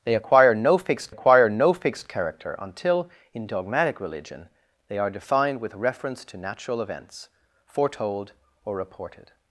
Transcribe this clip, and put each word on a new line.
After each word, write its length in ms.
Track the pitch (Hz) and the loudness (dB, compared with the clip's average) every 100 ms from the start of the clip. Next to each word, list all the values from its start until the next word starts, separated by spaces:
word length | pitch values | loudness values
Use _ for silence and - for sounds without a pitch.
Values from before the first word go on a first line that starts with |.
They 120 | - | 0
acquire 400 | 113 - 131 131 | -2 4 8 8
no 220 | 107 127 180 | 6 4 2
fixed 340 | - 127 - | 2 -4 -6
acquire 420 | - 131 127 113 | 0 6 6 6
no 220 | 107 156 | 4 2
fixed 360 | 180 147 - - | 2 -4 -4 -10
character 480 | 104 85 - - - | -6 -6 -6 -12 -12
until, 520 | 98 92 175 175 175 _ _ | -14 -6 -2 -2 -4 _ _
in 100 | 120 | -14
dogmatic 560 | 107 104 92 131 165 - | -8 -8 -4 -2 -2 -4
religion, 480 | 92 78 73 69 87 _ _ _ _ | -10 -10 -14 -18 -18 _ _ _ _
they 80 | 101 | -6
are 140 | 101 | -6
defined 500 | 98 - 135 139 131 | -6 -2 0 0 -4
with 140 | 110 | -10
reference 500 | 98 120 127 139 123 | -4 -4 -4 -10 -10
to 120 | - 92 | -14 -12
natural 440 | 95 104 - 120 | -12 -10 -8 -6
events, 480 | 98 78 - - - _ _ _ _ | -6 -10 -14 -20 -20 _ _ _ _
foretold 680 | - 139 - 107 101 101 _ _ _ | -2 -2 -2 -6 -6 -10 _ _ _
or 100 | - | -10
reported. 560 | 98 95 - 87 - - _ _ | -8 -8 -12 -16 -16 -20 _ _